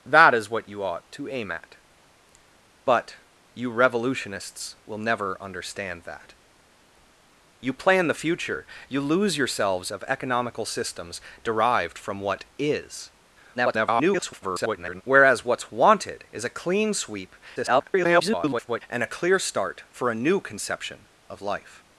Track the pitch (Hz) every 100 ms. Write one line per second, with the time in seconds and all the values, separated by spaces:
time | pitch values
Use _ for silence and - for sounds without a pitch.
0 | 131 151 160 120 104 110 98 101 95 85
1 | _ - 143 135 98 80 - - _ _
2 | _ _ _ _ _ _ _ _ - 117
3 | - - _ _ _ 110 123 113 127 120
4 | 123 127 107 98 - - - - - 107
5 | 110 110 98 95 98 90 - - 98 85
6 | 80 71 - - _ _ _ _ _ _
7 | _ _ _ _ _ _ 123 131 190 185
8 | 165 117 156 170 - 82 - - - 135
9 | 139 170 208 147 123 - 104 92 90 101
10 | - 135 131 123 120 117 107 - 113 -
11 | 85 - - - - 110 117 113 85 -
12 | - 98 98 95 - - 147 110 - -
13 | - _ _ _ - 123 123 110 107 117
14 | 165 185 - - 95 90 113 98 87 90
15 | 120 135 135 117 120 113 - 110 170 214
16 | - - - 107 104 - 170 196 214 202
17 | - 104 92 - - - 120 127 - 190
18 | 175 170 170 202 156 117 - 113 - 120
19 | 113 - 175 185 - 120 92 - - -
20 | 123 113 135 196 - 101 - 87 - 73
21 | - _ _ 101 98 87 - - _